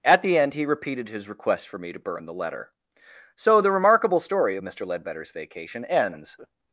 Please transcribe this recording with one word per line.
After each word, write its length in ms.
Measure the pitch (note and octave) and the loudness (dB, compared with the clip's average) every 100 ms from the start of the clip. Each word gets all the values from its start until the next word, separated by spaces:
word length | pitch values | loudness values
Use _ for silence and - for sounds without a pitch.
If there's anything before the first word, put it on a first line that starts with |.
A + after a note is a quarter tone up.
At 200 | C3+ F#3 | 6 4
the 140 | F#3+ E3+ | 6 2
end 180 | C#3 | 2
he 100 | C#3 | 0
repeated 440 | D3 D3 D3 B2+ A2 | -2 -2 -2 -8 -8
his 200 | G#2+ G2+ | -10 -12
request 380 | G#2 - F#2 - | -6 -2 -2 -2
for 100 | G2+ | -12
me 160 | F2 | -10
to 60 | F2 | -8
burn 260 | - E2+ | -8 -8
the 80 | E2 | -10
letter. 380 | F2+ E2 B1 - _ _ _ - - - | -8 -6 -6 -14 _ _ _ -20 -20 -20
So 260 | _ A3 A3 | _ 4 6
the 100 | G3 | 6
remarkable 480 | F#3+ G3 - A3+ F3 | 4 6 6 4 0
story 380 | - G3 A#2+ | 0 0 0
of 80 | F#2+ | -2
Mister 220 | F#2 - | -8 -10
Ledbetter's 460 | F#2 F2 D#2 D#2+ D#2 | -6 -6 -6 -12 -12
Vacation 540 | E2 D#2 F2 E2 A#2 | -12 -12 -14 -12 -12
ends. 520 | A#2 E3 G#2 D#2+ D2 - - _ _ | -2 0 0 -4 -16 -18 -20 _ _